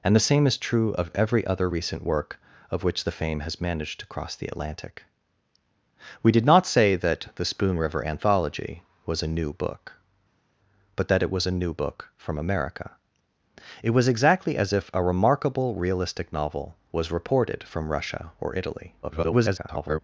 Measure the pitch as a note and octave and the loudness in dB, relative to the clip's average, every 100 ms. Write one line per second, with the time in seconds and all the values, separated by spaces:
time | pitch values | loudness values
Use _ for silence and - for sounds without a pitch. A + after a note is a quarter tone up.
0 | F#2 G#2+ - C#3+ C#3+ - - A#2 A2+ F#2 | 6 4 6 4 4 2 0 0 2 0
1 | E2+ - G#2+ A#2 - F#2+ F#2 E2+ - D2+ | -2 0 2 2 0 0 0 -2 -4 -6
2 | D#2 D2+ - - _ - _ F2+ F2+ - | -2 -2 -2 -14 _ -20 _ -2 -2 -2
3 | - - D#2+ D#2 D#2 D#2 F2 E2 D2+ - | -6 -4 -4 -2 -6 -4 -4 -4 -6 -10
4 | - - D2 - - - D2+ D#2+ - - | -10 -10 -8 -8 -10 -6 -8 -8 -14 -16
5 | - _ _ _ _ _ _ _ _ _ | -20 _ _ _ _ _ _ _ _ _
6 | - - A2+ A2+ A#2 F3 - C3 G#2 F#2+ | -20 2 4 6 8 6 6 4 4 4
7 | F2 D#2+ - - F2 - G2 F2 D#2+ D2+ | 0 -2 -6 -6 -6 0 0 2 0 -2
8 | C#2+ D#2 G#2 G2 D2+ - - E2+ _ _ | -4 0 2 2 0 -6 -10 -12 _ _
9 | - E2 D#2+ E2 D#2 D2 - - - - | -6 -4 -2 -2 -2 -2 -4 -4 -18 -20
10 | _ _ _ _ _ _ _ _ _ - | _ _ _ _ _ _ _ _ _ -6
11 | F#2+ F#2 E2+ F2+ F#2 F2+ F2 D#2 C#2+ - | 2 2 2 0 -2 -2 -2 -2 -6 -6
12 | - _ - D2+ E2+ F#2+ C#2 - - _ | -20 _ -8 -4 -2 -2 -4 -8 -16 _
13 | _ _ _ _ _ - - - A2+ A#2+ | _ _ _ _ _ -20 -20 -6 2 4
14 | B2 A#2 C#3 F#3 - - G2 G2+ - F#2+ | 4 4 4 4 0 -2 2 0 0 0
15 | F2+ F2+ A2 C#3 C#3 C3 B2+ F#2 F2+ F2+ | 2 4 4 4 0 -2 -2 -2 -2 0
16 | F2 - E2 D#2+ D2+ D2 D2 - _ E2 | -2 -6 -6 -4 -4 -4 -8 -16 _ -4
17 | E2 E2+ - C3 A#2 - - E2 D#2 D2 | -2 -4 0 0 0 -4 -8 -6 -2 -4
18 | - - E2 _ - - D#2+ - F2 _ | -4 -10 -12 _ -6 -4 -6 -10 -16 _
19 | - - E2 A#2+ A2+ G2 - - D2 D#2 | -10 -4 2 2 2 0 -6 -8 -4 -4